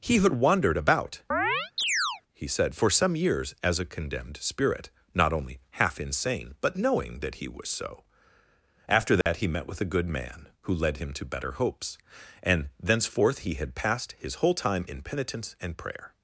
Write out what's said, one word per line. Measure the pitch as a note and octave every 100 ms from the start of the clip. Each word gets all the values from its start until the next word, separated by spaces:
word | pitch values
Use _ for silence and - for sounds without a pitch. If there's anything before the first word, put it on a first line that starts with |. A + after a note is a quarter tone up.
He | - A#3+
had | F#3
wandered | B2 C#3 G3 F#2+ D#2
about, | D2+ D3+ - - _ D5+ G#5 C6+ - - - - - A5 _
he | _ C#2+
said, | - D2+
for | - A2
some | - F#3
years | D#3+ F3 D2+ B1+ -
as | F2+ F2
a |
condemned | F2 - D2+ C2+ A#1+ D2
spirit, | - - C3 - - _ _
not | F#2 D#2+
only | D#2+ B1+ C2 _
half | - F2+ -
insane, | C#2+ C#2 B2+ A#2 A1+ C2+
but | C#3+
knowing | F#3 B3 C4 A#1+ A#1
that | D2+ -
he | C2
was | - -
so. | - - - _ _ _ _ _ _ _ _ -
After | A2 -
that, | G2+ E2+ E2+
he | F#2+
met | E2+ -
with | D2+
a | F#2
good | F2 E2+
man | C#2+ B1 D2+ D2 _
who | -
led | F2 D#2+ C#2+
him | D2
to | C#2 C2+
better | C2+ C#2
hopes, | - B2 - - - _ - - -
and | - F2 C#2 _
thenceforth | G2+ A2+ - - A2 C3+
he | G#2
had | D2 D2
passed | - A2 A#2+ - -
his | C#2 -
whole | E3+
time | F3+ G3+ F#2 F2+
in | C2+
penitence | - D3 B2+ A#2 - -
and | F2+ D#2+
prayer. | - - - _